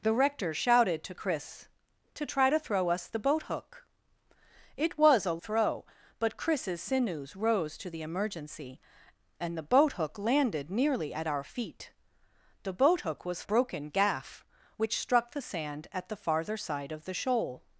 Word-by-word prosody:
"The 220 Hz, 0 st, +4 dB
rector 265 Hz, -, +2 dB
shouted 185 Hz, -2 st, +4 dB
to 185 Hz, -, -9 dB
Chris 170 Hz, -6 st, -5 dB, 0.5 s
to 300 Hz, -, -4 dB
try 265 Hz, -2 st, +4 dB
to 310 Hz, +3 st, +3 dB
throw 195 Hz, -, 0 dB
us 175 Hz, +1 st, -1 dB
the 225 Hz, -, -4 dB
boat 290 Hz, +7 st, +2 dB
hook. -, -, -8 dB, 0.9 s
It 325 Hz, +2 st, -1 dB
was 295 Hz, -10 st, +7 dB
a 165 Hz, -1 st, -1 dB
throw, 215 Hz, +5 st, 0 dB, 0.3 s
but 225 Hz, -1 st, -1 dB
Chris's 210 Hz, -, -1 dB
sinews 180 Hz, -, -2 dB
rose 195 Hz, -7 st, +1 dB
to 185 Hz, -, -8 dB
the 165 Hz, -1 st, -8 dB
emergency, 160 Hz, -6 st, -5 dB, 0.6 s
and 170 Hz, -1 st, -4 dB
the 155 Hz, -2 st, -9 dB
boat 280 Hz, +3 st, +7 dB
hook 165 Hz, +4 st, -4 dB
landed 215 Hz, -, +1 dB
nearly 245 Hz, -, +1 dB
at 160 Hz, +1 st, -4 dB
our 145 Hz, -3 st, -1 dB
feet. 235 Hz, -, -8 dB, 0.7 s
The 190 Hz, -, -4 dB
boat 290 Hz, -, +5 dB
hook 160 Hz, 0 st, -5 dB
was 180 Hz, -1 st, -4 dB
broken 210 Hz, -, 0 dB
gaff, 200 Hz, +4 st, 0 dB, 0.3 s
which 220 Hz, 0 st, 0 dB
struck 240 Hz, -1 st, +2 dB
the 290 Hz, -, -5 dB
sand 155 Hz, -6 st, -6 dB
at 185 Hz, +1 st, -5 dB
the 215 Hz, -, -5 dB
farther 170 Hz, +3 st, -1 dB
side 145 Hz, -7 st, -5 dB
of 155 Hz, 0 st, -9 dB
the 185 Hz, -, -5 dB
shoal. 230 Hz, -, -1 dB
200 Hz, 170 wpm, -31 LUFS, 160-245 Hz, 0.9 s, was